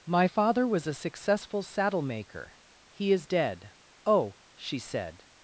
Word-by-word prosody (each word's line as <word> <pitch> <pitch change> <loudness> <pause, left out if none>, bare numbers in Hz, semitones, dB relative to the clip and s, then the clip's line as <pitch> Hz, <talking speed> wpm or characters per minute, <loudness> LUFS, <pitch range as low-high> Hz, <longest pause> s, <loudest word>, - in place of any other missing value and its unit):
"My 175 +2 +5
father 225 +7 +4
was 185 -8 0
a 155 - -2
successful 205 +6 -1
saddle 195 -1 0
maker. 110 -8 -8 0.4
He 200 -1 -1
is 185 -5 +3
dead." 105 - -1 0.4
"Oh!" 195 - +4 0.2
she - - -6
said. - - -7
185 Hz, 145 wpm, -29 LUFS, 155-205 Hz, 0.4 s, My